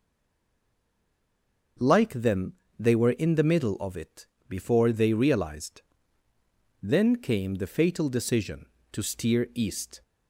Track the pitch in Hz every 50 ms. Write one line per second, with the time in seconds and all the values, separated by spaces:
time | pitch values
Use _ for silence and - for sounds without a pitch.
0 | _ _ _ _ _ _ _ _ _ _ _ _ _ _ _ _ _ _ _ _
1 | _ _ _ _ _ _ _ _ _ _ _ _ _ _ _ _ 120 131 160 208
2 | 226 214 - 120 113 117 101 95 92 - - _ _ _ _ - 110 120 117 113
3 | 117 120 - - 160 165 165 151 147 151 170 170 139 107 95 - 95 98 92 85
4 | 80 _ _ - - _ _ _ _ _ 92 92 - - 120 117 117 117 113 107
5 | 113 110 113 107 127 151 139 104 87 78 76 78 - - _ - _ _ _ _
6 | _ _ _ _ _ _ _ _ _ _ _ _ _ _ _ _ - 98 131 180
7 | 214 233 247 240 - - 117 98 95 95 95 92 95 - - - 160 180 170 -
8 | 160 139 123 120 - - 127 117 95 - 78 69 - _ _ _ _ _ - 113
9 | 101 - - - - 113 117 120 120 - - 120 113 95 - - - _ - -
10 | _ _ _ _ _